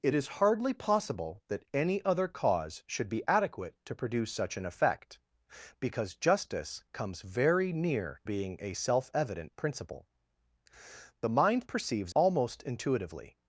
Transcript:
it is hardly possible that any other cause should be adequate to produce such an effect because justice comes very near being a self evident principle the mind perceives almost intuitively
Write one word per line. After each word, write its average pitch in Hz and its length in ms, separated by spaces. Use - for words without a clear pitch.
it 139 120
is - 260
hardly 226 320
possible 107 720
that 101 160
any 180 280
other 185 240
cause 87 600
should - 200
be 110 200
adequate - 580
to - 80
produce 117 380
such - 260
an 95 80
effect - 540
because 113 360
justice - 760
comes 98 300
very 156 500
near 143 520
being 98 360
a 98 140
self 127 400
evident 104 440
principle 107 500
the 117 80
mind 185 400
perceives 101 460
almost 160 480
intuitively 107 760